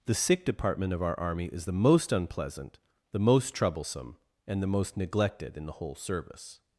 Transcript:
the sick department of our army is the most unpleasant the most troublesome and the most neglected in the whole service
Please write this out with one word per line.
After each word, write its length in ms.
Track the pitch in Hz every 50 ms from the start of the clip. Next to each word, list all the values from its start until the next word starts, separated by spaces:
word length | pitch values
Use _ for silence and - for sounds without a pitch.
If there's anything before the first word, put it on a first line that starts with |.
| _
the 100 | - 113
sick 300 | - - - 180 180 -
department 480 | 139 110 - - 101 76 80 95 92 92
of 100 | 85 87
our 160 | 85 - -
army 260 | 85 85 85 85 87
is 220 | 82 - 87 82
the 60 | 98
most 400 | 90 92 107 135 165 165 - -
unpleasant 680 | 120 92 87 82 - - 76 69 - - 69 - - _ _ _ _ _ _ _
the 80 | - 101
most 340 | 104 117 127 135 127 - -
troublesome 600 | - 113 92 78 80 73 - - 69 64 60 - _ _ _ _ _ _
and 140 | - 101 98
the 60 | 98
most 280 | 95 98 101 95 - -
neglected 640 | 101 95 87 - 104 104 98 - - 80 62 67
in 80 | 76 78
the 80 | 76 73
whole 220 | - 85 76 67
service 680 | - - - 95 85 - - - - - - - _ _ _ _